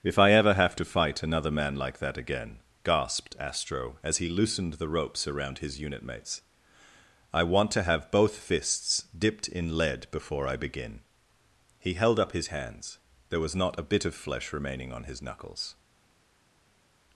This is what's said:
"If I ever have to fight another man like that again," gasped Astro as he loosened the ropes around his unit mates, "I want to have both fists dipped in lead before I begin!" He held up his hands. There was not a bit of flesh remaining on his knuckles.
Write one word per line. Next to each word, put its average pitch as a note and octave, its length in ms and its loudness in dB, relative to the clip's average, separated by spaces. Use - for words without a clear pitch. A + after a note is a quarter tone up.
"If F2+ 140 2
I G2+ 140 10
ever G#2 240 8
have F2+ 220 4
to E2+ 80 -2
fight D#2+ 360 0
another D#2+ 300 0
man D2 240 -2
like C2+ 240 -6
that C#2 180 -4
again," A#1+ 440 -8
gasped - 560 0
Astro C2+ 600 -6
as E2 160 0
he F2 120 -2
loosened F2+ 440 0
the D2+ 140 -4
ropes D2+ 400 -2
around C#2 320 -6
his C#2+ 200 -8
unit C#2 220 -8
mates, A1+ 400 -10
"I E2+ 120 2
want G2 300 4
to G2+ 100 0
have E2 260 0
both G#2 260 4
fists - 680 -2
dipped G#2+ 320 0
in E2 300 -2
lead D2 320 0
before C#2+ 380 -4
I C2 100 -2
begin!" A#1+ 440 -8
He F#2 160 -2
held A2+ 260 4
up G2 120 2
his D#2+ 160 -4
hands. B1 500 -10
There E2+ 100 0
was D#2+ 160 -2
not F#2 240 0
a E2 60 -6
bit G2 220 2
of E2 100 -2
flesh - 380 -6
remaining C2+ 400 -6
on A#1+ 100 -10
his B1 180 -12
knuckles. - 540 -12